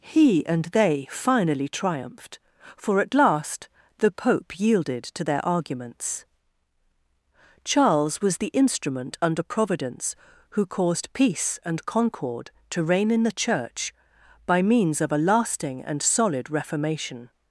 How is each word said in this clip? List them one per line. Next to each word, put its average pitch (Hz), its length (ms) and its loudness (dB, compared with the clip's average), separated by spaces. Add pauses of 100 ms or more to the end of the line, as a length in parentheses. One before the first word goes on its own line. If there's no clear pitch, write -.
He 254 460 4
and 165 180 0
they 170 460 2
finally 160 580 0
triumphed, - 720 -6 (360)
for 196 240 0
at 196 140 0
last 208 560 2 (300)
the 214 120 4
Pope - 480 -2
yielded 180 440 0
to - 200 -10
their 147 220 0
arguments. 135 800 -6 (1400)
Charles 156 560 2
was 196 200 0
the 214 100 -2
instrument 135 720 -2
under 165 220 0
Providence 180 720 -4 (400)
who 208 100 2
caused 175 480 -2
peace - 500 0
and 165 220 -4
concord 143 640 -2 (220)
to 175 120 -2
reign 185 280 2
in 226 120 2
the 226 80 2
Church - 600 -4 (540)
by 180 160 4
means 202 360 2
of 151 120 0
a 147 80 2
lasting 170 640 0
and 147 180 -6
solid 156 480 0
reformation. 147 840 -4 (200)